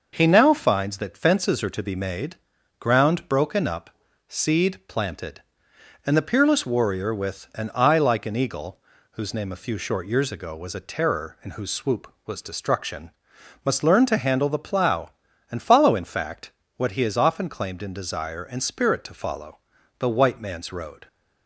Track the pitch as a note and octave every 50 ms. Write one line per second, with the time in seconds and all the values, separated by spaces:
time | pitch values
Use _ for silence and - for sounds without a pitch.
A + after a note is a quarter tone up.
0 | _ _ - - E3 E3 F3 G#3 B3+ D4+ D4+ - - - G#2 G2 G2 G2+ G2+ -
1 | G#2+ F#2+ - - - D#3+ F#3 G3+ - - D#3 - - F#2+ - - F#2 G2 F#2+ F#2
2 | G2 F#2+ F2 F2+ B2 E3+ - _ _ _ _ _ _ _ _ _ - A2+ B2 C3
3 | C#3 D3+ F3 E3+ - _ C3+ C3+ D3+ D#3 - G#3 F3+ G#2 E2 E2 _ - _ _
4 | _ _ _ _ _ _ - - - D#3 D#3 E3 F3+ F#3+ F#3 - _ - - A2+
5 | G#2 F#2 D#2+ - - D#2 - - _ _ _ _ _ _ _ _ - - - _
6 | _ C#3+ D3 D#3 D3+ - - C4 C#4+ D4 D4+ - - C3 A#2+ A#2+ A#2 G#2 F#2+ F#2
7 | F#2+ G#2+ A2+ G2+ G2 G2 F#2+ - - _ - - A2 G#2+ - A#2+ B2 C#3+ D#3+ D#3+
8 | D3+ B2+ A#2 A2 - A2 G#2 A#2+ C3+ - - D2+ D2+ F2+ - _ _ _ _ _
9 | _ _ _ - A2 - - A2 G#2 F#2+ F2+ - - - A2 G2 - - A#2 F#2+
10 | F2 G2+ A#2 C3 C#3 C3 G#2+ F2+ F2+ E2 D#2+ D#2+ F2 F2+ - F#2+ - - - -
11 | E3 D#3 G2 D#2 D#2 D#2+ - _ - G2 E2+ - G2+ F2+ - - - C#3 B2 -
12 | - - _ _ _ - G#2 F2 - E2 E2+ - - - C3 - - - - D2
13 | D#2 D#2+ _ _ _ _ _ - - - - _ _ C#3 - - - D#3 F3+ A3+
14 | C4 B3 A3+ D3+ A2+ C3+ C3 C3 C#3+ C#3+ C#3+ C#3+ - - - F#3+ F#3 D3 F#2+ E2
15 | D2+ - _ _ _ _ _ _ _ _ - A#2+ - - - C#4 D4+ F3+ A#2+ F#2+
16 | E2 - - F#2 D#2+ D2+ E2+ _ - - _ _ _ _ _ - B2+ A#2+ F#2 C3+
17 | B2 A2 G2 A#2 B2+ D#3+ - - F#3+ - - - G#2+ F#2+ F2+ F2 G#2 G2 F2+ G2
18 | F#2 E2+ F#2+ E2+ D#2+ D#2+ E2 - - - A#2 B2+ - - - - B3 A3+ C#3+ -
19 | _ - - - - F2 C#2+ C#2+ D2+ D#2 - _ _ _ _ _ _ _ _ _
20 | B2+ B2 A2+ A#2 C3+ C3 G#2 - A2 G2+ F2 E2+ E2+ - - F2 E2 D2+ D2 -
21 | - _ _ _ _ _ _ _ _